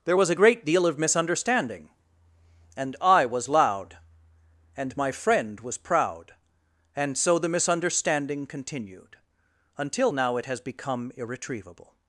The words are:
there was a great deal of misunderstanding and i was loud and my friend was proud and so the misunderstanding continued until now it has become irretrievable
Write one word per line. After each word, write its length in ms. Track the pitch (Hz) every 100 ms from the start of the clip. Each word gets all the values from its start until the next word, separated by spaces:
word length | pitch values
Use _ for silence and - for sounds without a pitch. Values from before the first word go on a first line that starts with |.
there 120 | -
was 160 | 185 180
a 40 |
great 320 | 170 214 233
deal 220 | 151 180 175
of 120 | 143
misunderstanding 880 | 156 170 165 170 - 247 131 92 76 _ _ _ _ _ _ _ _ -
and 180 | 135 127
i 240 | 185 170
was 240 | 127 123 120
loud 480 | 151 131 98 90 - _ _ _ _ _ _ _ -
and 200 | 135 135
my 140 | 139
friend 480 | 127 - 226 110 104
was 160 | 120 -
proud 580 | - 165 113 85 85 _ _ _ _ _ _
and 220 | - 143 131
so 220 | 180 170
the 100 | 170
misunderstanding 1000 | 170 180 170 170 - 180 147 139 143 139
continued 680 | - 127 143 101 92 - - _ _ _ _ _ -
until 360 | 143 - 254
now 260 | 139 127 123
it 80 |
has 160 | 123 123
become 500 | 135 - - 123 120
irretrievable 800 | 131 117 127 - 117 92 87 - _